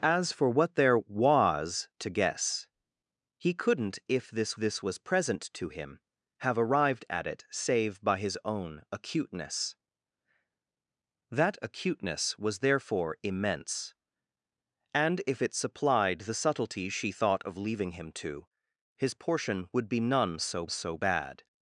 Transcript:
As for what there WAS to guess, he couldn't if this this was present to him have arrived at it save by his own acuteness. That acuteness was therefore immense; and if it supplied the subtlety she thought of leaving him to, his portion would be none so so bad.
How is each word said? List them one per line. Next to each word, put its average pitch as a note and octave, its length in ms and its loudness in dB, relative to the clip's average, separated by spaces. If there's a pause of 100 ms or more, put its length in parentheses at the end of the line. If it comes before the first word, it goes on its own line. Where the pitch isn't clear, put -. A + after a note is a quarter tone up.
As E3+ 300 2
for C3+ 180 2
what D3 240 4
there C3 240 8
WAS G2+ 920 4 (100)
to A2 100 -6
guess, - 580 0 (720)
he F3 160 0
couldn't D#3+ 540 0
if B2+ 240 -2
this A2 260 -2
this G#2+ 260 -2
was F#2+ 160 -2
present D#3 560 -2
to F2 140 -6
him C#2+ 320 -10 (400)
have B2 180 0
arrived C3+ 500 2
at E2 200 -4
it D#2 220 -8
save A2 520 0
by G2+ 160 2
his G2 260 -4
own F2 380 -4 (100)
acuteness. - 840 -6 (1500)
That D#3 320 2
acuteness - 760 -4
was G#2 200 -2
therefore A#2 640 0
immense; F#2+ 720 -4 (1000)
and D#3+ 360 2
if C3 120 -4
it B2 140 0
supplied G#2+ 680 2
the A2 120 -6
subtlety G#2+ 560 -2
she G2+ 220 -4
thought G2 320 0
of F2+ 120 -8
leaving G2+ 360 -2
him E2 220 -12
to, C#2+ 340 -8 (480)
his C3+ 180 -2
portion G#2+ 600 -2
would A#2+ 160 0
be A#2+ 100 0
none A2+ 400 2
so E2+ 300 -4
so E2 260 -6
bad. D#2 460 -2 (200)